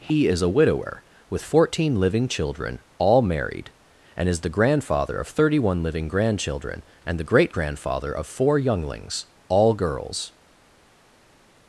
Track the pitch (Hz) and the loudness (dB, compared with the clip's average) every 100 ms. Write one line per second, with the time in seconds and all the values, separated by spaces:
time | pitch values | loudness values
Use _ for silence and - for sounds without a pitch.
0 | - 156 101 87 87 110 147 69 - - | 0 2 2 2 2 4 4 2 -4 -12
1 | _ - _ 92 - 151 165 - 156 110 | _ -20 _ -8 2 2 2 0 0 2
2 | 92 110 127 - 76 71 57 65 _ _ | 2 2 -2 -2 -4 -4 -8 -10 _ _
3 | 92 127 107 78 55 - - _ _ _ | 4 4 4 0 -4 -8 -14 _ _ _
4 | - - 90 87 87 80 117 147 - 73 | -14 -2 0 0 -2 2 2 2 0 -2
5 | 71 53 - - 156 151 110 90 82 80 | 0 -4 -4 2 2 4 2 0 -2 -2
6 | 80 95 113 101 - 69 64 50 - - | -2 0 0 0 -2 -6 -8 -12 -16 -14
7 | - 82 76 120 170 - 76 71 73 67 | -8 -6 2 4 4 0 -4 -4 -4 -4
8 | 71 - - - 135 147 127 101 73 53 | -4 -6 -8 0 2 2 0 0 -2 -8
9 | 50 - - _ _ 95 110 107 87 67 | -10 -12 -12 _ _ 4 4 4 -2 -4
10 | - - - _ _ _ _ _ _ _ | -8 -10 -10 _ _ _ _ _ _ _
11 | _ _ _ _ _ _ | _ _ _ _ _ _